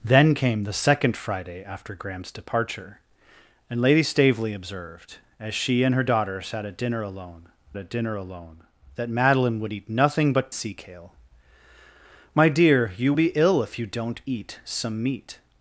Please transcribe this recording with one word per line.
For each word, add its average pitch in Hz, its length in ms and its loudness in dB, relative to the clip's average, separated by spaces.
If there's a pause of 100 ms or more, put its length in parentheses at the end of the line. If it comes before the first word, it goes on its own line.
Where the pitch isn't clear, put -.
Then 139 300 6
came 117 300 0
the 101 100 -6
second 139 420 2
Friday 92 480 -8
after 95 300 -12
Graham's 92 380 -10
departure, 104 680 -4 (680)
and 120 120 -2
Lady 147 200 6
Staveley 120 520 2
observed, 87 640 -12 (220)
as 107 140 -10
she 123 300 0
and 131 100 2
her 131 100 2
daughter 107 380 0
sat 104 240 -8
at 98 120 -12
dinner 120 240 -4
alone 90 480 -12 (280)
at 95 120 -12
dinner 117 240 -4
alone, 87 500 -12 (320)
that 120 120 -4
Madeline 123 520 2
would 104 120 -4
eat 101 160 -10
nothing 143 460 2
but 131 200 0
sea 107 180 -6
kale. 87 400 -18 (1200)
"My 156 160 6
dear, 135 480 4
you 131 160 2
be 160 240 2
ill 160 260 4
if - 160 -8
you 117 80 -4
don't 113 400 -6
eat 117 380 -8
some 110 380 -6
meat." - 380 -6 (200)